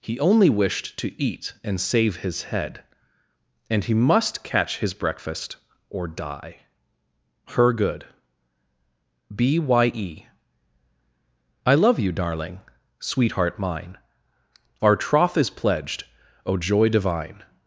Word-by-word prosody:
He 115 +2 -6
only 190 +4 +6
wished 105 -7 0
to - - -6
eat - - -3
and 95 -3 -3
save 110 -1 +2
his 90 -1 -5
head, - - -5 0.9
And 110 -3 +1
he 115 - 0
must 115 +4 +3
catch - - -1
his - - -2
breakfast, 80 0 -5 0.3
or 90 -3 -5
die. 75 -3 -10 0.9
HER 120 0 +4
GOOD 105 -3 -2 1.3
B 135 +8 +2
Y 120 -5 +4
E 100 -9 -5 1.4
I 125 - +7
love 225 - +5
you, 95 - 0
Darling, 85 +1 -5 0.4
sweetheart 105 -8 0
mine, 90 -1 -6 0.8
Our 105 -1 +6
troth 175 +5 +2
is 140 - +3
pledged, - - -2 0.4
O 95 0 0
joy 105 +5 +3
divine! 95 -8 -1
105 Hz, 120 wpm, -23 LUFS, 90-120 Hz, 1.4 s, I